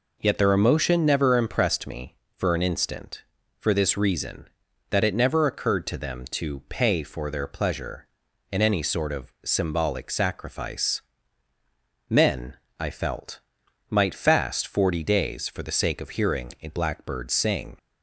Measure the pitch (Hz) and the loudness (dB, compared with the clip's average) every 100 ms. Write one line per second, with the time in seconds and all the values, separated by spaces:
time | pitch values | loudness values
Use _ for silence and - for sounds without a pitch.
0 | _ _ 104 101 101 98 110 156 - 170 | _ _ 0 4 6 6 6 4 4 2
1 | 151 143 135 123 113 - 90 - - 58 | 4 4 4 4 2 2 2 0 -4 -8
2 | 64 _ _ _ 90 85 90 85 - - | -10 _ _ _ 0 2 2 0 -4 -6
3 | - - _ _ _ _ 110 98 95 - | -12 -16 _ _ _ _ 2 2 2 2
4 | 101 82 57 - - _ _ _ _ 101 | 0 0 -4 -10 -18 _ _ _ _ 2
5 | 110 98 131 160 147 - 117 98 - 73 | 2 2 2 2 0 0 0 0 -2 -6
6 | 69 64 64 - 78 69 _ - 120 87 | -6 -8 -8 -4 -4 -6 _ 0 0 0
7 | 73 - 76 71 69 - 98 71 60 52 | -4 -6 -4 -4 -6 -2 -2 -2 -8 -12
8 | _ _ _ _ _ 98 107 95 76 87 | _ _ _ _ _ 0 2 2 0 -2
9 | 76 71 - _ - - 82 80 80 65 | -2 -4 -8 _ -2 0 0 0 0 -2
10 | - - 95 - 76 - 57 - - - | -6 -2 -2 -4 -12 -8 -8 -4 -4 -4
11 | _ _ _ _ _ _ _ _ _ _ | _ _ _ _ _ _ _ _ _ _
12 | _ 117 156 65 62 - _ _ 78 - | _ 4 4 0 -8 -14 _ _ -8 -4
13 | 78 60 - - _ _ _ _ _ 104 | -4 -4 -10 -18 _ _ _ _ _ 2
14 | 98 - - 156 62 - - - 95 85 | 2 2 2 2 0 -6 -4 2 2 2
15 | 78 104 65 58 - - 67 - 87 76 | 0 0 0 -6 -10 -8 -4 0 0 -2
16 | - - 101 71 62 - 80 85 80 76 | -6 -2 0 0 -6 -12 -8 -2 -2 -4
17 | - 65 62 - 107 90 55 - _ _ | -6 -6 -2 -2 0 -2 -6 -16 _ _